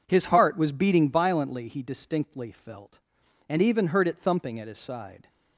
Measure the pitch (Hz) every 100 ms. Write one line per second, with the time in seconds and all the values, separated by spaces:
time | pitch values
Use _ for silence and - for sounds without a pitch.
0 | _ 185 - - 175 170 156 139 196 175
1 | 147 160 180 170 139 127 117 147 127 127
2 | - 160 147 135 117 - - 101 101 _
3 | _ _ _ _ - 156 220 226 175 190
4 | 175 160 196 175 135 113 110 104 - 123
5 | 98 92 _ _ _